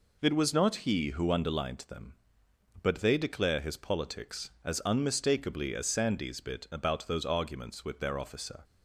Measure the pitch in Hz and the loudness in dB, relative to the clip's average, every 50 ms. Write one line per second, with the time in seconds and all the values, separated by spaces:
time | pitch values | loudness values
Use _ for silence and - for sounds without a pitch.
0 | _ _ _ _ - 151 151 156 156 143 143 156 180 214 214 - - 127 107 87 | _ _ _ _ 2 4 4 4 2 4 4 4 4 4 2 0 0 2 2 4
1 | 76 71 69 78 85 85 87 87 82 80 78 78 67 62 65 - - _ - - | 2 0 0 2 2 4 4 4 2 0 0 -2 -2 -4 -8 -10 -12 _ -14 -14
2 | 53 - - _ _ _ _ _ _ _ _ _ _ _ _ - - 95 85 85 | -14 -16 -18 _ _ _ _ _ _ _ _ _ _ _ _ 0 0 0 0 4
3 | 101 110 135 151 147 - - - 101 87 80 73 71 78 - - - - 101 85 | 2 2 4 4 2 -4 -2 0 2 2 2 0 0 -4 -6 -8 -2 -2 0 0
4 | 71 - - - 58 _ - - - - - _ _ - 82 - - 98 107 131 | 0 -4 -6 -12 -12 _ -10 -12 -12 -12 -14 _ _ -4 -4 -2 0 2 2 2
5 | 143 139 131 - - 139 143 139 - 90 - 73 71 67 57 60 64 - - 113 | 2 0 0 0 2 2 2 2 0 -4 -4 -2 -4 -2 -2 -2 -2 -2 0 2
6 | 113 113 104 85 73 64 60 - _ 64 64 62 - - - 78 - 80 78 80 | 2 2 0 0 -2 -6 -6 -8 _ -6 -8 -8 -8 -10 -8 -2 0 0 0 0
7 | - - 85 82 73 69 82 85 82 73 73 65 60 58 - - - 76 69 - | -2 -2 -2 -2 0 0 0 0 0 -2 -6 -10 -10 -10 -12 -8 -8 -10 -6 -4
8 | 73 71 69 69 65 - - 65 - - - - - _ _ _ | -4 -2 -2 -4 -6 -8 -10 -12 -10 -12 -12 -16 -18 _ _ _